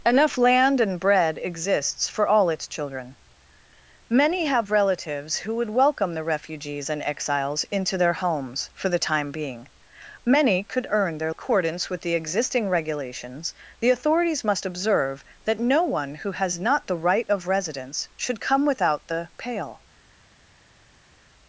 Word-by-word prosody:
Enough 265 +3 +4
land 255 +1 +6
and 190 -5 0
bread 185 -4 +3
exists 165 -3 -1
for 210 - 0
all 205 -4 +5
its 160 - -3
children. 135 -3 -8 0.9
Many 305 +7 +3
have 235 -7 +1
relatives 165 -8 +1
who 225 +2 -4
would 235 -2 -1
welcome 225 - +2
the 160 - -4
refugees 150 -2 -5
and 150 -1 -3
exiles 145 0 -1
into 190 -2 -2
their 175 -1 +4
homes 145 -8 -3
for 190 - -3
the 175 - +2
time 155 -3 0
being; 135 -5 -8 0.6
many 245 -8 +4
could 255 +4 -4
earn 195 -7 0
their 160 0 -2
accordance 170 +1 -1
with 180 -2 -5
the 170 -1 -1
existing 205 +7 0
regulations 145 -4 -4 0.2
the 240 +2 +4
authorities 310 +4 +2
must 205 -2 0
observe 180 -8 0 0.2
that 220 +1 0
no 275 +8 +4
one 145 - -3
who 195 +5 -6
has 185 -2 -2
not 250 +8 +1
the 180 - 0
right 180 +7 +1
of 195 -4 0
residence 155 -8 -2
should 250 -4 -3
come 275 +1 +2
without 260 - +1
the 165 +1 -4
"Pale." 220 - -7
180 Hz, 150 wpm, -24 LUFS, 155-230 Hz, 0.9 s, land